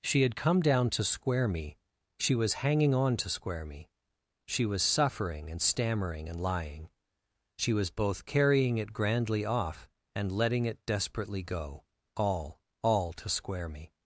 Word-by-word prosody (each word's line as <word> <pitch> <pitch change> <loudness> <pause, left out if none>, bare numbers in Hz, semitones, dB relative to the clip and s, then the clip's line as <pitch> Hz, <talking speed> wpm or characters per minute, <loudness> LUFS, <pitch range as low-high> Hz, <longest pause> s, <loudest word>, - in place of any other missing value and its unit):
She 140 -3 +4
had 125 -4 +2
come 170 +8 +3
down 130 -6 +4
to 110 - +1
square 125 +5 +1
me; 80 -6 -5 0.4
she - - +3
was 115 +1 +1
hanging 145 -1 +4
on 130 -2 +2
to 100 - -2
square 85 -3 -4
me; 75 +1 -15 0.6
she 120 - +1
was 100 - +3
suffering 95 - 0
and 85 +1 -9
stammering 90 -5 +1
and 85 +1 -8
lying; 80 -4 -4 0.7
she 120 - +2
was 100 -5 0
both 100 -3 -2
carrying 140 -5 +4
it 110 0 -6
grandly 110 0 0
off 110 -8 -3 0.3
and 100 -2 -2
letting 115 +4 +1
it 115 -2 -5
desperately 105 -2 -3
go: 75 -5 -8 0.3
all, 90 -7 -2 0.2
all 100 -7 +2
to - - -11
square 90 -4 -2
me. 80 +1 -14
105 Hz, 160 wpm, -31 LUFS, 85-120 Hz, 0.7 s, She